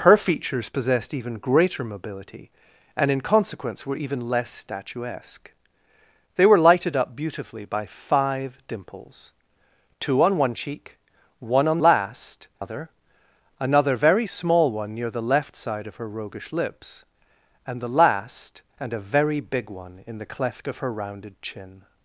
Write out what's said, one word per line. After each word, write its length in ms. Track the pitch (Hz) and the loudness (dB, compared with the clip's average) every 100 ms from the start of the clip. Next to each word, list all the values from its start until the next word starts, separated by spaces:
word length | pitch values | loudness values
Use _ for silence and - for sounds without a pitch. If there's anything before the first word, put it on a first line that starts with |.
Her 160 | 180 208 | 8 8
features 500 | - 156 - 131 113 | 6 -2 -2 -6 -4
possessed 460 | - 117 127 - | -4 0 0 -2
even 220 | 139 117 | -6 -6
greater 480 | 110 - 139 180 - | -6 2 4 4 -2
mobility, 680 | 117 101 107 98 95 113 110 _ _ _ _ - | -8 -8 -10 -12 -12 -16 -18 _ _ _ _ -2
and 140 | 139 | 0
in 100 | 139 | 0
consequence 640 | - 214 202 - 123 98 | 2 2 2 -6 -8 -8
were 120 | 139 139 | -6 -6
even 340 | 139 131 120 | -4 -4 -2
less 180 | 120 120 | -2 -2
statuesque. 1000 | - - 101 - 123 120 98 - - - _ _ _ _ _ _ _ _ - | -8 -8 -10 -8 -10 -8 -8 -10 -10 -12 _ _ _ _ _ _ _ _ 4
They 100 | 190 | 6
were 100 | 196 | 8
lighted 400 | 160 175 170 135 | 8 6 2 0
up 180 | - | -2
beautifully 500 | 117 156 - 123 110 | -4 -8 -8 -10 -12
by 200 | 101 107 | -6 -6
five 800 | 104 - - 143 135 135 135 123 - | -6 -14 0 2 2 -2 -6 -10 -12
dimples: 640 | 110 92 95 - - - _ _ _ _ _ _ _ | -10 -10 -16 -14 -16 -16 _ _ _ _ _ _ _
two 240 | - 131 | 0 4
on 140 | 175 185 | 4 4
one 180 | 131 | 0
cheek, 400 | 117 - 143 - _ _ _ _ _ | -2 -10 -12 -16 _ _ _ _ _
one 280 | 113 127 156 | 0 2 4
on 100 | 165 | 6
last 680 | 160 127 101 120 - - - _ | 6 6 0 -8 -12 -12 -18 _
other, 320 | 98 113 165 _ _ _ _ _ _ _ | -10 -8 -10 _ _ _ _ _ _ _
another 340 | 131 143 139 | 4 4 4
very 320 | 123 151 196 220 | 4 4 4 0
small 460 | - 170 170 151 | -4 2 2 2
one 200 | 107 104 | 0 -6
near 160 | 110 117 | -6 -6
the 140 | 117 | -4
left 320 | 113 143 143 | 0 0 0
side 320 | - - 107 104 | -10 -6 -6 -8
of 120 | - | -10
her 100 | 113 | -10
roguish 440 | 107 104 - - | -8 -10 -12 -8
lips, 520 | 165 131 - - - _ _ _ _ _ _ | -6 -6 -8 -16 -16 _ _ _ _ _ _
and 160 | - 123 | -10 -8
the 160 | 120 135 | -2 4
last 680 | 165 101 104 - - - _ _ | 4 4 -6 -12 -12 -16 _ _
and 120 | 120 | -8
a 140 | 110 98 | -8 0
very 320 | 143 151 151 | 0 2 -2
big 320 | 139 131 - | -2 -4 -4
one 300 | 95 92 92 | -12 -14 -16
in 140 | 104 110 | -14 -12
the 80 | 104 | -10
cleft 400 | - 123 - 143 | -4 -6 -4 -10
of 120 | - | -6
her 140 | 131 | -6
rounded 480 | 107 101 101 104 95 | -6 -8 -10 -14 _
chin. 400 | - 107 95 98 98 _ | -14 -12 -16 -18 _ _